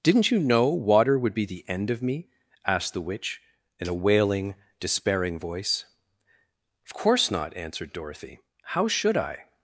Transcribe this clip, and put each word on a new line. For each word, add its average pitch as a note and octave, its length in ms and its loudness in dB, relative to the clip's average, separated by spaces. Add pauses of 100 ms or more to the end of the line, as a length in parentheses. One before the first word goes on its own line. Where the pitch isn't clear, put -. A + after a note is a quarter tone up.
"Didn't G3+ 280 4
you A3+ 80 4
know A#2+ 280 4
water B2+ 520 4
would A#2+ 140 0
be A2 120 0
the F2+ 220 -12
end F#2+ 220 -2
of A#2 120 -2
me?" C3 280 -4 (360)
asked F#2 280 -2
the F#2+ 80 -4
Witch, F2+ 400 -8 (380)
in E2+ 80 -6
a F2 60 -2
wailing, G2 600 2 (240)
despairing F2+ 600 -2
voice. F2 480 -6 (1000)
"Of - 80 -18
course A#3 360 0
not," D#2+ 260 -6
answered D#2+ 360 -10
Dorothy. D2+ 480 -12 (220)
"How G3 260 -2
should G#3 300 0
I?" D2 280 -6 (180)